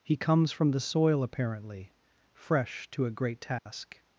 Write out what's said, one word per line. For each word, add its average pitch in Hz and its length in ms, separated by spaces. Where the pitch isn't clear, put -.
He 151 140
comes 160 340
from 151 220
the 135 80
soil 156 420
apparently, 107 680
fresh - 600
to 131 140
a 117 40
great 117 300
task. - 600